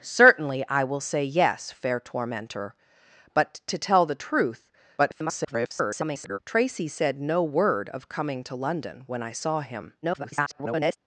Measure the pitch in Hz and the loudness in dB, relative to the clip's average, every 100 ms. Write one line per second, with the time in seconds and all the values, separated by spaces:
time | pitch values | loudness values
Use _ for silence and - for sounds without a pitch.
0 | - - 247 196 147 135 131 139 131 143 | -6 8 8 8 -2 -4 0 0 2 -2
1 | - 151 139 156 151 - - - 127 123 | -2 -2 0 4 4 2 -10 -6 -2 -2
2 | - 123 120 117 113 101 101 _ _ _ | -2 -4 -4 -6 -8 -8 -8 _ _ _
3 | _ - - - 147 - - 170 - 190 | _ -20 -2 0 0 -4 -8 -8 4 6
4 | 160 143 - 302 143 117 _ _ _ - | 6 0 -2 0 0 -2 _ _ _ 0
5 | 143 - 156 - 151 117 120 - 110 - | 0 2 -6 -4 -4 -2 -2 -2 -2 -2
6 | 156 139 - - - 226 254 - 160 - | -4 -4 -8 -10 -2 0 0 -2 -6 0
7 | 151 135 143 170 165 143 202 107 98 131 | 0 0 0 0 2 2 2 2 -4 -10
8 | - - 147 127 127 127 135 170 107 117 | -8 -4 -4 -4 -8 -6 -4 -4 -6 -12
9 | 127 123 117 113 160 156 127 117 87 _ | -8 -6 -6 -6 -2 -2 -4 -10 -12 _
10 | 160 185 - - 143 - 143 160 160 - | -4 -4 -6 -4 -4 -4 -4 0 0 -2